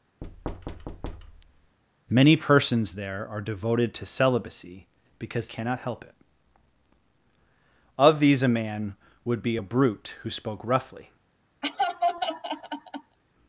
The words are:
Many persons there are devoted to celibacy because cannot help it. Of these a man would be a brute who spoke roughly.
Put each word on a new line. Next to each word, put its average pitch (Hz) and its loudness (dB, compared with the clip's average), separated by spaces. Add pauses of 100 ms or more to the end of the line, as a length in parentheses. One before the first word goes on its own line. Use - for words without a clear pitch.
(2000)
Many 139 8
persons 123 2
there 98 -8
are 104 -6
devoted 113 -2
to - -12
celibacy 104 -2 (320)
because 113 -6
cannot 120 -6
help 117 -8
it. - -20 (1800)
Of 147 8
these 143 6
a 135 4
man 107 -2 (280)
would 120 -2
be 113 0
a 110 -4
brute 117 0
who 110 -6
spoke 107 -8
roughly. - -4 (2500)